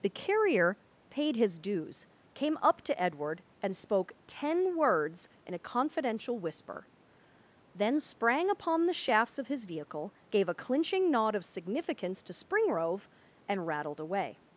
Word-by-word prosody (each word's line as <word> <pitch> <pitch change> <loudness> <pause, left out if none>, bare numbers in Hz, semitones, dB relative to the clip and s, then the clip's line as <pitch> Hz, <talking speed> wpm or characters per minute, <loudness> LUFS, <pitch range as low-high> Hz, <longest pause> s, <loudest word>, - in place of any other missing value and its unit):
The 200 - +1
carrier 335 - +3 0.3
paid 295 +1 0
his 215 -8 +2
dues, 185 -3 -4 0.3
came 305 +3 0
up 320 +2 +5
to 285 - -1
Edward, 160 0 -2 0.2
and 195 -1 -2
spoke 190 0 0
ten 350 +5 0
words 170 - +3 0.2
in 180 - -9
a 175 - -5
confidential 245 - -1
whisper: 160 -5 -8 0.9
then 225 +8 +2
sprang 280 - +2
upon 335 -4 +2
the 360 - +3
shafts 230 -6 +3
of 275 - -4
his 275 -4 -4
vehicle, 155 0 -8 0.2
gave 200 -3 +3
a 175 - 0
clinching 330 - +2
nod 220 -3 +3
of 195 - -2
significance 190 - -4
to 180 - -8
Springrove, 205 - 0 0.4
and 195 -4 -1
rattled 150 -1 -4
away. 190 +6 -3
215 Hz, 150 wpm, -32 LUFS, -, 0.9 s, up